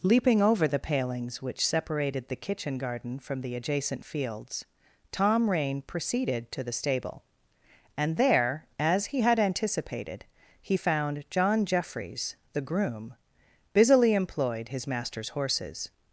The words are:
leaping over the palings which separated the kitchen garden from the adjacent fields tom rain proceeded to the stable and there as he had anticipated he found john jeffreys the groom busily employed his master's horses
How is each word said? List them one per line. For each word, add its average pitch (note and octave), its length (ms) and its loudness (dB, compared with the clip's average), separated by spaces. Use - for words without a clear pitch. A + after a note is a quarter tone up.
leaping A3+ 380 4
over G3+ 260 4
the C#3+ 120 0
palings B2+ 640 -2
which - 220 -4
separated C#3+ 640 -2
the C3 80 -4
kitchen C#3 440 -4
garden B2 400 -6
from C3+ 220 -6
the B2+ 120 -4
adjacent C3+ 500 -2
fields A#2+ 640 -6
tom G#3+ 380 2
rain C#3 340 0
proceeded D#3+ 680 -2
to C3+ 120 -4
the A#2+ 80 -4
stable - 520 -2
and D#3 220 0
there D#3 480 4
as E3+ 280 2
he C4+ 140 -2
had A#3 160 4
anticipated F3+ 880 -2
he - 160 0
found D3 560 0
john G3+ 360 2
jeffreys A#2 720 -4
the D3 80 0
groom B2+ 540 -4
busily A#3 400 8
employed B2+ 560 0
his C3 180 -6
master's A#2+ 420 -4
horses B2+ 600 -4